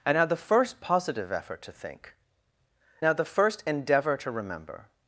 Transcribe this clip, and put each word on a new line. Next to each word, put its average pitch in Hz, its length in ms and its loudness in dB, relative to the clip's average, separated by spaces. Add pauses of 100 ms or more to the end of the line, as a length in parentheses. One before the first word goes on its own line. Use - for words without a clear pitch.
And 143 100 2
now 165 100 6
the 165 100 0
first 240 460 0
positive 143 500 -2
effort 85 320 -6
to - 80 -16
think. - 440 -16 (880)
Now 160 100 4
the 156 120 0
first 214 420 0
endeavor 143 520 2
to - 120 -6
remember. 95 580 -8 (200)